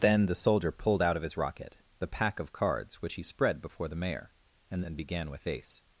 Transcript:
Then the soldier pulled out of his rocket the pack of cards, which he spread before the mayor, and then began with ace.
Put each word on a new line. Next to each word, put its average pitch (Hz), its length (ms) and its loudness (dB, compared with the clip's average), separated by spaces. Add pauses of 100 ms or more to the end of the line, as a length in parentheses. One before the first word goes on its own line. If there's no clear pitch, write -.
Then 107 240 6
the 87 100 2
soldier 95 360 4
pulled 101 320 2
out 85 120 4
of 80 80 -4
his 80 140 -6
rocket - 400 -4 (220)
the 90 80 -2
pack - 320 -2
of 76 120 -8
cards, 69 520 -2
which 85 100 -6
he - 80 -8
spread 82 400 0
before 80 260 -6
the 78 80 -6
mayor, 87 360 -4 (400)
and 90 120 -2
then 82 120 -6
began 80 340 -4
with 69 160 -10
ace. - 380 -6 (160)